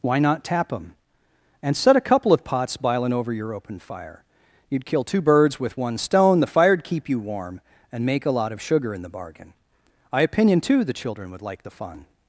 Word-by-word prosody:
Why 130 +1 0
not 150 +2 +1
tap 170 -1 -3
'em, - - -11 0.7
and 140 +1 -2
set 265 +1 +6
a 265 - +4
couple 250 -7 +3
of 160 - +3
pots 125 -1 -4
b'ilin' 125 -1 -1
over 120 -1 -4
your 110 0 -7
open 100 -1 -13
fire? 80 - -15 0.5
You'd 135 -2 -4
kill 130 - -2
two 195 +9 -2
birds 150 -2 +4
with 125 -2 -6
one 120 -3 -5
stone; 190 +5 +4
the - - +2
fire'd 170 0 +4
keep 165 -3 -6
you 135 -4 -2
warm, 95 -4 -10 0.3
and 120 -1 -6
make 135 +3 -2
a 145 - +1
lot 115 -4 -2
of 110 - -12
sugar 140 -9 -1
in 95 - -11
the 90 - -13
bargain. 85 -2 -16 0.6
I - - +1
opinion, 185 +2 +3
too, 270 - +2
the - - -5
children 105 -6 -10
would 90 +2 -17
like 100 -3 -11
the - - -16
fun." - - -15
130 Hz, 220 wpm, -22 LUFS, 110-165 Hz, 0.7 s, set